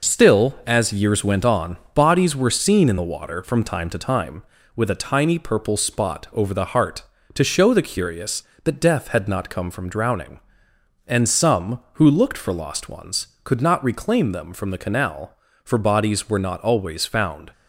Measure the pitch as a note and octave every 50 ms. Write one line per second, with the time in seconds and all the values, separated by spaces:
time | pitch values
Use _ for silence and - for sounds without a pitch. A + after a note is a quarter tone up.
0 | - - - - A#3+ F#3 A2+ G2+ A2+ C3+ - - - - A#2 A#2+ A2+ - G#2+ G2+
1 | G#2 G#2 G#2 - - G2+ G2+ F#2+ F#2 A#2+ A2+ F2+ D#2+ E2+ F2 - _ _ _ D3+
2 | D3 D#3 F3 F#3 F#3 F3 C#3+ C3+ C3 A#2+ - - - G3 G#3 G#3 F3 B2+ G2 F2+
3 | F2 E2+ D#2 C#2+ D#2 - E2 F2 - - B2 A#2 A2 - - F2+ E2+ E2+ - F2
4 | - - C3 A#2 E2 B1+ C#2 G#2 - _ _ _ _ _ _ - A2+ G2 G2 -
5 | - - C#3 C#3 D3 E3 E3+ E3 - - A2+ G#2+ - - G#2+ G#2 - - - -
6 | G#2 F#2 - - - - - A2+ G#2 F#2+ G2 F#2+ F#2+ - - B2+ G#2+ E2 - -
7 | - _ _ _ _ _ - - C#3 - - - F#3 A#3+ B3+ G3 D3 - - -
8 | F2 F2 E2 E2+ F#2 G#2+ - - _ _ _ _ _ D#3+ C#3+ C#3 - E3+ E3 B2+
9 | - - - A#2 G2 G#2 G2 F#2 F2+ - - - F2+ F2+ - - F#2 F2+ - G#2
10 | A2 B2 A#2+ F2+ C2+ - C2+ - _ _ _ _ _ _ _ _ _ _ _ _
11 | _ - B2 A#2+ A#2+ - - - E3+ D#3+ C3 F2+ E2+ G2 B2 B2 _ _ _ -
12 | D#3 D3 C#3+ E3+ F3 F3+ - - - G#2 F#2 E2+ D#2 C#2+ - - - - - D#2+
13 | E2 E2 - - - _ _ _ _ - C3+ A#2 C3 E3+ F3 - - B2+ A2 -
14 | - - A3+ B3+ E3+ G#2+ F2+ F2 D2 E2+ F#2 - G#2 G2 F#2+ F2+ - G#2 G2+ C3
15 | C#3 F#2+ D2+ C#2 D#2+ - _ _ _ _ _ _ _ - B2+ A2+ G2+ G#2+ G#2 G#2+
16 | G#2 G#2+ G#2 F#2+ - - G#2+ G2 F#2+ F#2 F2 - - A2 A#2+ G#2+ F#2+ E2+ D#2 D#2+
17 | - - - A2+ G#2 E2+ D2+ D2+ E2 - _ _ _